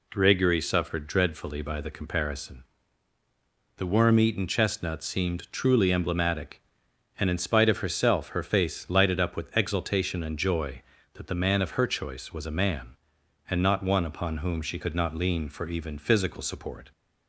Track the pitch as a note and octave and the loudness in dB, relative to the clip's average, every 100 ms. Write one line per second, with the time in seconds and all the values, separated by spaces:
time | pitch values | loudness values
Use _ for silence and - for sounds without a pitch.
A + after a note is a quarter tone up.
0 | _ G#2 G2 F#2 F#2 E2+ - F2+ D#2+ E2 | _ 4 4 6 4 2 2 0 0 -6
1 | D2 F#2+ F2+ D#2 D#2 D2 D2+ D2+ D2 - | -2 0 0 -2 -8 -6 -4 -6 -6 -10
2 | D#2+ E2+ D2+ C#2 - C2 - _ _ _ | -6 -4 -2 -6 -10 -16 -20 _ _ _
3 | _ _ _ _ _ _ _ - F#2 G#2 | _ _ _ _ _ _ _ -8 0 4
4 | A#2 A2 A2+ G2 F#2 - A2 - E2 D#2 | 6 6 4 0 -4 0 0 0 -6 -6
5 | - F#2+ F2+ F2 - - C3 B2+ F#2+ F2+ | -6 -2 -2 -2 -6 -2 2 4 4 4
6 | E2+ E2+ E2+ D#2+ - - _ _ _ _ | 2 0 0 -2 -6 -16 _ _ _ _
7 | _ - F#2+ F2+ - A2 A2 G2+ F#2 - | _ -2 0 0 2 4 4 2 -2 0
8 | B2 F2 D#2 F2+ - G#2 E2+ - - F#2 | 2 2 -2 -6 0 2 2 -4 0 4
9 | G2 F2+ F2 - D#2+ A2+ G2+ G2 - G2+ | 4 2 0 -2 -2 -2 0 -2 0 -2
10 | F#2 F2+ D#2+ D2+ F#2+ E2+ D2 C#2 _ _ | 0 -4 -4 -2 0 0 -2 -8 _ _
11 | _ - - F2+ F#2 G2 F2+ - B2+ - | _ -16 -6 0 2 2 0 0 -2 -2
12 | D2 C2+ - D#2+ D2+ D#2+ G2 D2 B1 - | -6 -8 -10 -8 -4 0 0 -2 -8 -20
13 | _ _ _ _ - F2+ F#2 G2 F#2+ F#2+ | _ _ _ _ -4 2 2 2 2 2
14 | E2 D2+ E2+ D#2 F2 E2 D#2+ E2+ F2 E2 | 0 -4 -4 -2 -2 -2 -4 -4 -4 -2
15 | E2 D#2+ F#2 E2+ D2+ - E2 E2+ D#2 D2 | -2 0 0 0 -4 -8 -6 -6 -6 -8
16 | - A2 F#2 - - - D#2 B1+ - _ | 2 2 2 -4 -8 -8 -8 -10 -16 _
17 | _ _ | _ _